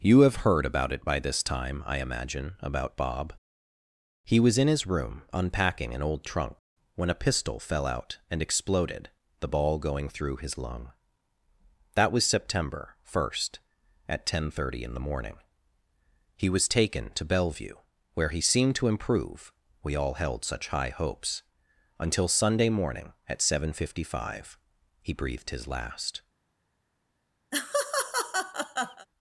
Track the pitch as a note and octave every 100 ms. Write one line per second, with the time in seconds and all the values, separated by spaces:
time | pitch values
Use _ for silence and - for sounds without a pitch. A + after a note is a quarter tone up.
0 | G2 B2+ C#3 - - E2 C2+ C2 C2 C2
1 | - C#2 C2 - - C2 B1+ C#2 C2 C#2
2 | B1+ A#1+ C2 C#2+ C#2+ F#2 - C#2 C2 -
3 | C2 B1+ D#2 - _ _ _ _ _ _
4 | _ _ - A2+ A#2+ A#2 C#3 D3+ F2+ F2
5 | A#1 A1+ - F2+ F2+ - F#2 - A#1 B1
6 | D2+ D2+ - - C2+ - _ _ _ -
7 | F2 - - - - A1 - D#2 C2+ B1
8 | - - _ E2 D#2 - - F#2+ E2+ -
9 | - _ _ _ C2+ D2 D2 D#2 D2 C#2+
10 | C#2+ - C#2+ C2 C2+ - B1 A#1+ B1 _
11 | _ _ _ _ _ _ - _ _ -
12 | G#2 A#2+ - G#2 - F#2+ D2+ C#2+ - -
13 | - F2+ C2 - - - _ _ _ _
14 | - C#2+ - E2 D#2 - C2+ A#1+ A#1 A#1+
15 | C#2 C#2 G#1 G1+ _ _ _ _ _ _
16 | _ _ _ - F#2+ F#2 - A#2+ A2 C#2
17 | G#1 - D#2 F#2 F2 D2 G1+ - _ _
18 | _ - D#2 E2+ - B2 C3 C3 A#2+ G#2+
19 | - A2 - - - _ _ _ D2+ C#2+
20 | C#2 C2 D#2+ A#1 - C2 - D2+ B1+ -
21 | D#2 - - - _ _ _ _ _ _
22 | E2+ F#2 F2 - G#2+ A2 A2+ G#2+ E2 A#1+
23 | - - - - - D2+ D#2 - E2 -
24 | D#2+ C2 A1 G#2 - - _ _ _ _
25 | - D#2 C2+ A#1+ - B1 B1 B1+ A1+ -
26 | - - _ _ _ _ _ _ _ _
27 | _ _ _ _ _ C#4+ - C#5+ C#5+ D5
28 | B4+ B4+ - F#4 F#4+ - - - B3+ -
29 | - _